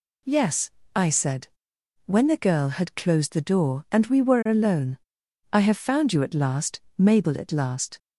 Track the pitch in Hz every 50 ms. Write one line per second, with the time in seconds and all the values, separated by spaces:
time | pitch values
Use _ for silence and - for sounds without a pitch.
0 | _ _ _ _ _ 262 277 302 262 165 - - - - _ - - - _ 190
1 | 185 160 147 - - 147 135 131 - _ _ _ _ _ _ _ _ _ _ _
2 | _ - 185 214 262 302 320 - - 196 170 151 139 139 139 - 180 - _ -
3 | - 180 165 156 147 - - 165 151 - 190 190 165 135 131 139 - _ - 220
4 | 214 220 262 269 254 254 254 240 220 220 220 214 220 214 185 151 135 131 131 -
5 | _ _ _ _ _ _ _ _ _ _ - 208 202 214 214 - - - 262 294
6 | 311 240 180 151 185 - - 147 143 131 131 143 160 - - - _ - _ -
7 | 185 208 220 220 180 165 139 - - - 156 147 135 127 127 131 - - - -
8 | _ _ _